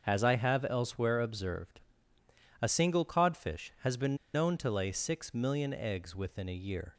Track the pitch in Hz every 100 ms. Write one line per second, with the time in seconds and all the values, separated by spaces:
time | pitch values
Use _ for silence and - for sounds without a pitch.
0 | - 101 120 123 127 131 131 123 120 -
1 | 117 117 117 110 92 87 87 - - _
2 | _ _ _ _ - - 117 - 175 170
3 | 165 180 175 160 - 78 - - 127 123
4 | 135 139 _ 147 170 175 131 101 95 95
5 | - 160 - 117 127 143 143 135 113 95
6 | 90 90 95 - 92 90 98 92 -